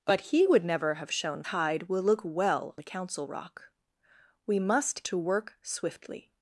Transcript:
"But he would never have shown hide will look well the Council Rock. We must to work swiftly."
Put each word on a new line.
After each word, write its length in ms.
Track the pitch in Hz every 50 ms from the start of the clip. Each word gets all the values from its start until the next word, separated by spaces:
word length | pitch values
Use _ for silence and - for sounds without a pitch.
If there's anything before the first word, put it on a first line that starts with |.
| _
"But 160 | - 196 190 - -
he 160 | - 320 381
would 180 | 381 339 214 170
never 300 | 170 165 160 160 156 151
have 160 | 156 147 -
shown 320 | - - - 160 143 151 151
hide 440 | - 185 180 160 156 160 160 175 180
will 140 | 190 190
look 180 | 185 208 214 214
well 540 | - 170 156 170 196 196 156 135 - - -
the 80 | - 147
Council 440 | - - 185 185 180 - - 143
Rock. 460 | 135 151 156 151 - _ - - - _ _ _ _ _ _ _ _ _ _ _ _ _ _ _
We 140 | - 208 196
must 460 | 190 190 220 277 285 - - - -
to 120 | - 202
work 380 | 180 165 175 190 208 220 - - _
swiftly." 680 | _ - - - - - - - - - - - _ _ _ _